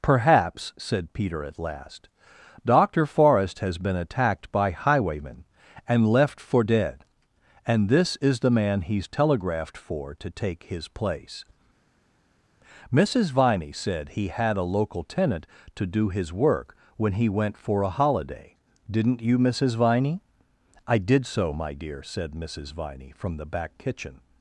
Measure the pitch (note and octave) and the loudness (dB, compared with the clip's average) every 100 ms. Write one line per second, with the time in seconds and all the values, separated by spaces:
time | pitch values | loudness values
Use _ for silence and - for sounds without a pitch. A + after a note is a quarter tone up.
0 | - C3 C#3 D3 E2+ - - - - G#2 | 4 4 6 4 4 -8 -16 -14 -4 -4
1 | E2 - G2 D#2+ C#2+ - E2 C#2+ C2+ - | -4 -6 -4 -4 -8 -8 -8 -8 -14 -20
2 | _ _ _ - - - A#2 B2+ G3+ - | _ _ _ -20 -20 -8 4 4 4 0
3 | D3+ - D3+ A2+ G2 - G2 F2 F#2+ F2+ | 0 4 6 6 2 -2 -6 -4 -4 -4
4 | E2+ - B2 G2 - G2+ G2+ E2+ C#3+ C#3+ | -4 0 0 0 -4 -2 -2 0 0 2
5 | F#2 D2+ C#2 - - _ _ - - A#2+ | 0 -6 -10 -16 -20 _ _ -20 0 2
6 | A2 A#2+ C#3+ - - B2+ A2 A2+ E2+ - | 4 4 2 -2 0 2 4 2 0 -6
7 | - _ _ _ _ _ - A2+ G2 D3 | -20 _ _ _ _ _ 0 2 4 4
8 | F3+ - C#3 B2 C3 A#2 G#2 G2+ F2 G#2 | 2 0 0 2 2 2 2 0 -2 -4
9 | - - D3+ C3 F2+ E2 D2+ - - D#2+ | -4 0 2 2 0 -4 -6 -12 -10 -8
10 | C#2 D2 F2 - G2+ E2 - F2 - - | -8 -10 -12 -6 -6 -6 -10 -10 -10 -6
11 | G#2 D#2 - - - _ _ _ _ _ | -4 -4 -10 -20 -20 _ _ _ _ _
12 | _ _ _ _ _ _ _ - - B2 | _ _ _ _ _ _ _ -20 0 2
13 | G#3 B3+ F#3 C3 B2+ G2+ D2+ - - E2+ | 4 2 2 4 4 2 -4 -8 -4 -4
14 | D2 - G2 - G#2+ G2+ F2+ G2 G#2+ F2 | -4 -4 -4 -2 -2 0 0 0 -2 -6
15 | - - F#3 E2+ - - - - G2 G#2+ | -6 -2 0 -2 -8 -20 -20 -8 -2 0
16 | G#2+ G2 E2 F2 D3 E2 C2 _ _ - | 0 -2 -4 0 2 2 -4 _ _ -4
17 | G#2+ F#2+ A#2 G2 G#2 - - G2+ G2 E2+ | -2 2 0 2 -2 -4 -4 -2 -2 0
18 | D3 A2+ C#2+ C#2+ - _ _ _ - A2 | 0 0 -4 -12 -16 _ _ _ -4 0
19 | A2+ A#2+ A2+ B2 B2+ A#2+ C3+ A2+ A#2 A#2+ | 0 0 0 2 2 2 -2 2 2 2
20 | C#3 F3 _ _ _ _ _ _ - A#2 | 0 -4 _ _ _ _ _ _ -2 -2
21 | F#2 C3+ B2+ - E2+ D2+ D#2 C#2+ D#2+ C#2 | 2 2 2 -2 -2 -2 -6 -8 -10 -10
22 | - - E2 D#2 D#2+ - C#2+ D#2 D2+ C#2 | -10 -8 -8 -8 -10 -10 -12 -10 -10 -10
23 | C2 - F#2+ D#2 D2+ F2 E2 _ C3+ B2 | -18 -8 -8 -6 -6 -6 -8 _ -8 -8
24 | D#2+ C2 _ _ | -12 -16 _ _